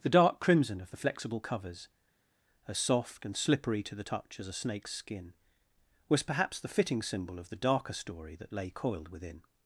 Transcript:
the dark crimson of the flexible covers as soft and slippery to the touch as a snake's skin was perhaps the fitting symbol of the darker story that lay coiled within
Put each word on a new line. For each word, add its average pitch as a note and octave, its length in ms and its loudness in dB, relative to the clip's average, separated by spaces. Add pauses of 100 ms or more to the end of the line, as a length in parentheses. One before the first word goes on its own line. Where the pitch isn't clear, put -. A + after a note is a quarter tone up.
the D3 80 0
dark F3 300 8
crimson C3 420 6
of F#2 100 -12
the - 80 -14
flexible A2+ 440 -2
covers F#2+ 480 -8 (800)
as G#2+ 100 -4
soft - 480 0
and G2+ 120 -4
slippery A#2+ 480 2
to - 100 -10
the G#2 80 -10
touch - 400 -8
as F#2+ 80 -8
a F#2+ 60 -8
snake's G#2 400 -6
skin F2+ 400 -10 (720)
was D3 160 4
perhaps - 380 -2
the - 80 -8
fitting B2+ 320 2
symbol F2+ 360 -6
of F2 120 -12
the A#2 80 -8
darker C3 340 2
story E2 460 -10
that F#2 160 -12
lay F#2+ 160 -4
coiled E2+ 400 -4
within E2+ 320 -12 (240)